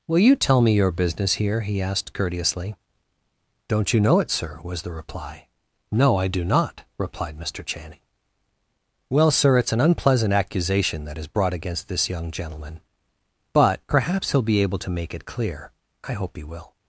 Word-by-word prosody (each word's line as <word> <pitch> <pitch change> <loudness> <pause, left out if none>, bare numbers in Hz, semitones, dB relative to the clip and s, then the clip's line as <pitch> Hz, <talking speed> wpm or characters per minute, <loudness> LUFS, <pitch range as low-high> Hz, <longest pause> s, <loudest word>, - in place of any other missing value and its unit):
"Will 165 +1 +3
you 250 +8 +8
tell 135 - +4
me 115 -2 +5
your 95 -3 +3
business 90 +3 0
here?" 105 +1 -1
he 100 -2 -3
asked 95 +1 -3
courteously. 90 +2 -2 0.9
"Don't 105 -1 +1
you 115 - +4
know 105 - +5
it, - - -2
sir?" 80 -2 -3
was 90 -1 -6
the 90 - -8
reply. 80 -2 -11 0.4
"No, 130 0 +4
I 95 0 0
do 95 -2 -3
not," - - 0
replied 75 - -6
Mister 80 -1 -7
Channing. - - -9 1.1
"Well, 155 +4 +5
sir, 135 -3 +5
it's 120 -2 +1
an 120 - +2
unpleasant 135 -9 +3
accusation 95 -4 0
that 75 +1 -10
is 80 -1 -8
brought 95 -1 0
against 85 -1 -6
this - - 0
young 85 -2 -6
gentleman. 80 -1 -9 0.7
But - - +4
perhaps 185 +4 +1
he'll 140 - +3
be 110 -2 +2
able 95 -1 0
to 90 - -7
make 85 -1 -5
it - - -10
clear. - - -6 0.3
I - - -5
hope - - -7
he - - -10
will. 85 +2 -14
95 Hz, 180 wpm, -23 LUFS, 85-110 Hz, 1.1 s, you